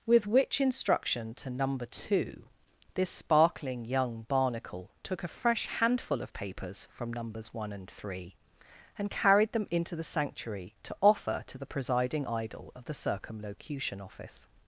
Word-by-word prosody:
With 235 -2 +6
which 255 +7 +4
instruction 125 - +2
to 135 - -4
number 135 0 -2
two, - - -2 0.5
this 185 -1 +3
sparkling 150 -6 +3
young 120 -2 -1
Barnacle 120 -9 -1
took 185 -2 -5
a - - -2
fresh 235 +5 +1
handful 230 - +1
of - - -9
papers 95 -1 -2
from 120 -1 -7
numbers 110 -2 -4
one 110 -3 -5
and 95 -2 -10
three, 95 -2 -9 0.6
and 205 -1 -3
carried 205 +2 +5
them 220 -3 0
into 170 +1 -1
the 165 - -5
sanctuary 110 - -1
to - - -6
offer 200 - +4
to - - -7
the 140 - -8
presiding 130 +1 0
Idol 115 -2 -5
of 125 -1 -15
the 150 - -5
Circumlocution 110 0 -2
Office. 95 - -5
130 Hz, 150 wpm, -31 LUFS, 110-175 Hz, 0.6 s, With